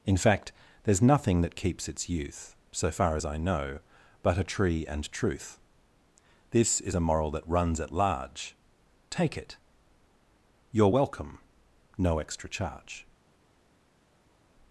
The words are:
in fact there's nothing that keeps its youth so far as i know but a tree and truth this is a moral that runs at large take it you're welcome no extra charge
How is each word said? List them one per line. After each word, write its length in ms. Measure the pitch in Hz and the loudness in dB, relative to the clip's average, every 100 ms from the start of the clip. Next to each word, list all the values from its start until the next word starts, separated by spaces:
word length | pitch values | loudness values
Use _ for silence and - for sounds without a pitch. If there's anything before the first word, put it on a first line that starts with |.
in 140 | - 98 | 2 4
fact 340 | 117 98 - - - - | 4 2 -2 -20 -20 -6
there's 180 | - 95 | 0 4
nothing 400 | 123 143 - 87 | 6 6 4 2
that 140 | 85 | 2
keeps 320 | - 95 78 - | 0 -4 -4 -8
its 220 | 71 - | -10 -4
youth 460 | 85 69 - - - _ | -4 -4 -10 -20 -20 _
so 160 | - 87 | -4 -4
far 280 | - 90 78 | 2 2 2
as 100 | 76 | -4
i 120 | 78 | -4
know 420 | 85 82 69 71 _ - - _ | -2 -2 -4 -10 _ -20 -20 _
but 160 | 101 87 | 0 0
a 60 | |
tree 400 | 90 - 92 82 76 | -4 0 0 0 -4
and 260 | 73 - | -8 -8
truth 480 | - 107 67 - - _ _ _ _ _ _ _ _ _ | -4 -4 -4 -12 -20 _ _ _ _ _ _ _ _ _
this 280 | 117 113 - | 2 2 0
is 160 | 98 | 0
a 60 | 92 | 0
moral 320 | 82 80 78 | 2 2 0
that 160 | 73 80 | -4 -2
runs 320 | 87 85 80 | 0 2 0
at 140 | 78 | -2
large 600 | 80 98 67 65 - - _ _ _ _ _ _ | 0 0 0 -8 -12 -16 _ _ _ _ _ _
take 260 | - 175 - | -2 -2 -4
it 220 | - - _ _ _ _ _ _ _ _ _ _ _ | -14 -20 _ _ _ _ _ _ _ _ _ _ _
you're 240 | 110 101 | 4 6
welcome 480 | 123 139 - 73 - _ _ _ _ _ - | 6 0 -4 -14 -14 _ _ _ _ _ -2
no 220 | 87 80 | 0 0
extra 300 | 76 - - | -4 -12 -12
charge 580 | - 95 - - - - _ _ _ _ _ _ _ _ _ _ _ _ _ _ _ _ | -8 -8 -8 -18 -20 -20 _ _ _ _ _ _ _ _ _ _ _ _ _ _ _ _